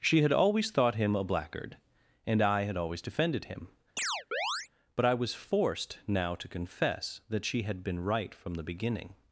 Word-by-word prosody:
She 160 -2 +7
had 150 -1 +5
always 215 +5 +5
thought 120 - +4
him 105 -2 +2
a 100 - +1
blackguard, 95 - -4 0.5
and 110 -1 +3
I 100 -1 +4
had 100 0 -3
always 85 -1 -3
defended 160 +1 0
him; - - -11 1.3
but 125 - +3
I 125 0 +6
was 120 -2 -1
forced - - -1
now 90 -3 +1
to - - -10
confess 90 -1 -2
that 110 -2 -2
she 120 -2 0
had 100 -3 -5
been 90 -3 -3
right 105 +1 -1
from 90 -3 -9
the 80 -2 -6
beginning. 95 +1 -4
105 Hz, 180 wpm, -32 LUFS, 90-120 Hz, 1.3 s, She